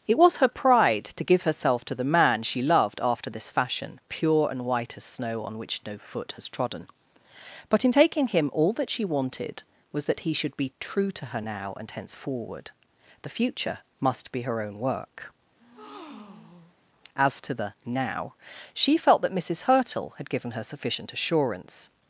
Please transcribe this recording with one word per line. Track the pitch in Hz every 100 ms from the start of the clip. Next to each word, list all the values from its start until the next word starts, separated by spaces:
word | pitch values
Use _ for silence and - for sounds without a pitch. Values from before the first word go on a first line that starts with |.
| -
It | 240
was | 339 -
her | 262
pride | - 262 240 156 107 -
to | -
give | - 180
herself | 170 151 143 123
to | -
the | 127
man | 131 170 147 113
she | 117 127
loved | 131 165 107 -
after | 123 117 -
this | 110 -
fashion, | - 127 - 107 - _
pure | - 156 156 151
and | 131
white | 123 123 120 -
as |
snow | - - 120 113
on | 107 110
which | 110 -
no | - 104
foot | - 117 -
has | - -
trodden. | - 123 85 85 _ _ _ _ - - - -
But | 214
in | 254
taking | 277 330 311 262
him, | 175 147
all | - 160
that | 233 285
she | -
wanted | 196 143 131 - 95 - _ _ _
was | 143
that | 147 -
he | 170
should | 151 143
be | - 135 _
true | - 196 196
to | - 123
her | 120
now | 110 101 98 -
and | 110
henceforward. | - 95 - 151 127 104 80 - _ _ _ _ _
The | 151
future | - 240 - - - _ _
must | 131 123 -
be | 127
her | 120 113
own | 104 101
work. | 131 98 - - - _ _ _ _ - 427 403 320 220 202 180 165 175 170 _ _ _ -
As | - 139 -
to | -
the | 120 101 -
"now," | 123 127 120 85 101 _ - - -
she | - - 320
felt | - 233
that | 175
Missus | 185 - 170
Hurtle | - 262 247 - - -
had | -
given | 127 120
her | 110
sufficient | 110 143 123 - -
assurance. | - - 160 131 92 - - - _